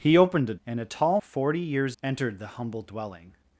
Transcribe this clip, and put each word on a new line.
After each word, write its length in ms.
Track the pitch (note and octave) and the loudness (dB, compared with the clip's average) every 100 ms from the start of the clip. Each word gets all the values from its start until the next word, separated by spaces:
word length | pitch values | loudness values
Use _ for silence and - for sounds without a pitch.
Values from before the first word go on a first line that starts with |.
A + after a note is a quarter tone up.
He 160 | D3+ E3 | 6 6
opened 300 | F#3 F3+ A#2 | 6 4 0
the; 80 | G2 | -4
and 160 | - A#2 | -8 -8
a 60 | A2+ | -8
tall 340 | - D#3 G3+ | -2 0 0
forty 380 | - C#3+ C3+ D#3+ | -2 -2 -2 -2
years 380 | E3+ C3+ C3+ A#2+ | -2 -2 -2 -4
entered 360 | C3+ C3+ B2+ F#2+ | -6 -2 -4 -4
the 180 | G2+ - | -12 -8
humble 240 | A#2 A2 | -8 -8
dwelling. 540 | - G#2 G#2+ F2 F2 F#2+ _ | -10 -10 -10 -12 -20 _ _